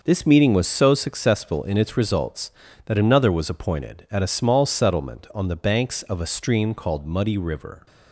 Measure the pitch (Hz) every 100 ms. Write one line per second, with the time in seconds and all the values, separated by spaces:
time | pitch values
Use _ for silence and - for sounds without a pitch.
0 | - 175 156 147 143 98 87 - 135 139
1 | - - 123 104 - 78 - 101 107 -
2 | 110 90 62 - - _ - - - 104
3 | 107 139 120 85 78 76 - 78 60 82
4 | - 101 95 - 120 131 139 - 110 85
5 | 67 60 - 107 95 82 101 110 127 -
6 | - 90 82 - - 113 107 110 90 76
7 | 73 87 104 101 85 73 - - _ _
8 | _